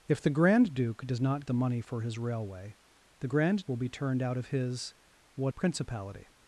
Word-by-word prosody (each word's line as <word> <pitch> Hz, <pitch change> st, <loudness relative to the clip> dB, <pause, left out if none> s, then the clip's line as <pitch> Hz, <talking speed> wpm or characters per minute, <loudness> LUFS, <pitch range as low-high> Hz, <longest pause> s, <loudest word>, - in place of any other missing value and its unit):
If 150 Hz, -, +2 dB
the 165 Hz, -, +4 dB
grand 180 Hz, -, +6 dB
duke 125 Hz, -1 st, -2 dB
does 130 Hz, -1 st, -3 dB
not 140 Hz, +2 st, +1 dB
the 130 Hz, -, -3 dB
money 125 Hz, -1 st, +1 dB
for 115 Hz, 0 st, -7 dB
his 115 Hz, 0 st, -5 dB
railway, 110 Hz, -4 st, -6 dB, 0.4 s
the -, -, -5 dB
grand 165 Hz, +9 st, +2 dB
will 130 Hz, -, -2 dB
be 125 Hz, +1 st, -2 dB
turned 130 Hz, -1 st, -2 dB
out 125 Hz, 0 st, -1 dB
of 125 Hz, -, -5 dB
his 125 Hz, -3 st, -3 dB, 0.4 s
what 135 Hz, -1 st, -2 dB
principality? 115 Hz, -, -4 dB
125 Hz, 195 wpm, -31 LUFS, 120-140 Hz, 0.4 s, grand